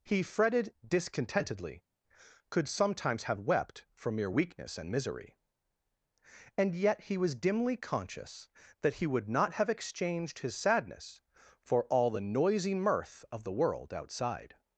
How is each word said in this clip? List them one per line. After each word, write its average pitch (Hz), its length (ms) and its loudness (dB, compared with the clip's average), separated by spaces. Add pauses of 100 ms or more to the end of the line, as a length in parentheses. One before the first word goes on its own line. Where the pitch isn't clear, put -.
He 190 200 2
fretted 220 500 2 (140)
discontentedly, - 960 -2 (680)
could 160 180 0
sometimes 185 580 0
have 104 160 -2
wept 113 520 -2
for - 180 -4
mere 107 200 -2
weakness 135 480 -2
and 85 160 -6
misery; 113 420 -4 (1200)
and 196 160 2
yet 202 280 2
he 196 160 -4
was 180 180 2
dimly 220 400 2
conscious - 720 -6 (340)
that 147 220 2
he 165 40 2
would 120 220 0
not 139 260 2
have 208 140 2
exchanged 175 680 -4
his 120 160 -6
sadness 185 680 -2 (400)
for 123 260 2
all 120 240 4
the 104 100 -2
noisy 175 540 2
mirth 185 580 0
of 110 100 -8
the 98 80 -6
world 95 420 0
outside. - 600 -6 (240)